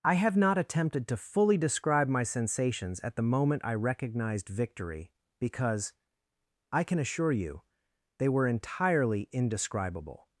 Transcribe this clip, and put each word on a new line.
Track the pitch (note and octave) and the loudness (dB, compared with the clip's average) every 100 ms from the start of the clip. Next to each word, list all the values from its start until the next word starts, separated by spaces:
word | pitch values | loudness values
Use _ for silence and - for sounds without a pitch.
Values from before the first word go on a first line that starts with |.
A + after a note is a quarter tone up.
I | - | 2
have | F3+ A3 | 2 4
not | G3 F#3+ F#3+ | 4 4 2
attempted | - D#3+ D#3+ C#3 A#2+ | 0 0 0 -2 -4
to | A#2+ | -6
fully | - G3+ G#3 G3+ | -2 2 4 4
describe | D3+ - D#3 D3 C3+ | 2 0 2 2 2
my | C3 | 0
sensations | A#2+ B2 A2+ - B2+ A#2 F2+ F2+ | 0 -2 -2 0 0 -2 -6 -6
at | - | -6
the | - | -2
moment | A#2 B2+ C#3+ D3 | 0 2 2 0
I | - | -2
recognized | A2 A#2+ B2+ B2+ A#2 A2+ G#2+ - | -2 -2 -2 -4 -4 -2 -4 -4
Victory, | G2 A#2+ - F2 D#2+ E2 _ _ _ | -4 -4 -4 -8 -8 -12 _ _ _
because, | B2 - B2 G#2+ G#2 _ _ _ _ _ _ _ _ | -4 0 -2 0 -4 _ _ _ _ _ _ _ _
I | D3 | -2
can | F3 F3 | 0 0
assure | C3 - D#3+ | 0 0 0
you, | B2 E2 C#2+ _ _ _ _ _ _ | 0 -2 -8 _ _ _ _ _ _
they | C3+ | 0
were | C3+ B2+ | 2 2
entirely | A#2 - - F#3 E3 A#2+ G#2 - | 0 -4 -2 2 4 2 0 -2
indescribable. | B2+ B2 G#2+ - G#2+ F#2 E2+ D2+ - _ _ | -2 0 0 -2 -4 -4 -6 -12 -16 _ _